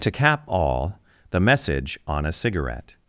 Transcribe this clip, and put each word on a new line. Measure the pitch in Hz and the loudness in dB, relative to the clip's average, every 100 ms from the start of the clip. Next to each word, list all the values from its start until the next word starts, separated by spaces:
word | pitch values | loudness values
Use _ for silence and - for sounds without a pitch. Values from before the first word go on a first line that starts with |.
To | 110 | -2
cap | - 147 151 - | 2 2 2 -2
all, | 92 73 64 80 - _ _ _ | 0 2 0 -2 -6 _ _ _
the | 90 | 2
message | 101 139 - 69 67 - - | 4 4 2 -2 -4 -10 -4
on | 73 76 | -4 -2
a | |
cigarette! | - 120 92 65 57 - _ | -2 -2 -2 -4 -8 -14 _